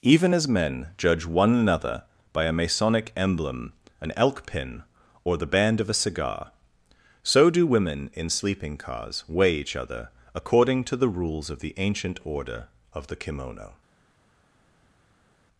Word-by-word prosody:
Even 180 +3 +7
as 165 -5 +3
men 75 - -1
judge 85 0 +2
one 95 +7 +4
another 115 -5 +1 0.3
by 80 - 0
a 80 - 0
Masonic 110 +7 +1
emblem, 80 -10 -3 0.3
an - - -7
Elk - - +1
pin, 65 -2 -8 0.4
or 90 -1 0
the - - -5
band 110 +3 +3
of 110 - -2
a - - -1
cigar, 110 +1 -2 0.7
so 175 - +7
do 175 0 +4
women 90 - +1
in 80 +1 -7
sleeping 90 -6 -2
cars - - -8
weigh 90 +2 +4
each 75 -3 -5
other - - -9 0.3
according 130 +2 +3
to 125 +2 -4
the 130 0 +2
rules 80 -6 -5
of - - -10
the 75 - -9
Ancient 95 -2 -3
Order 75 -2 -8 0.3
of - - -11
the - - -9
Kimono. 70 -4 -11
95 Hz, 150 wpm, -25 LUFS, 80-110 Hz, 0.7 s, Even